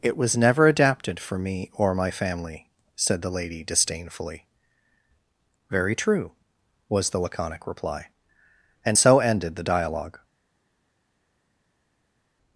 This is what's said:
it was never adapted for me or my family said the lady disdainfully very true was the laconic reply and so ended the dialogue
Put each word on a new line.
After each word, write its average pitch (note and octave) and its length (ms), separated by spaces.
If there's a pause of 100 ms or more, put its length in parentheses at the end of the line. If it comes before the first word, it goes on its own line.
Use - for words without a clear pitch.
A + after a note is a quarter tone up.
it - 160
was B2 180
never B2 320
adapted C3+ 520
for - 180
me F#2+ 360
or G2 200
my F#2 180
family E2+ 600 (240)
said - 260
the F#2 80
lady F2 340
disdainfully E2+ 840 (1200)
very G2 260
true F#3+ 380 (560)
was G2 200
the G2 100
laconic E2 480
reply D#2+ 400 (760)
and G#2+ 160
so C3 240
ended G2+ 360
the F2 60
dialogue D#2+ 560 (2250)